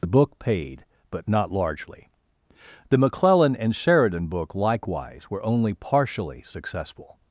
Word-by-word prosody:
The - - -3
book 140 +10 +3
paid, 80 - -4 0.3
but - - -9
not 105 -3 +1
largely. 95 -1 -5 0.8
The 135 - +5
McClellan 150 +2 +5
and 115 -1 -1
Sheridan 95 - +3
book, 85 +1 -6
likewise, 110 +3 -3
were - - -7
only 110 -2 +1
partially 140 +4 -2
successful. - - -11
110 Hz, 130 wpm, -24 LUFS, 95-135 Hz, 0.8 s, The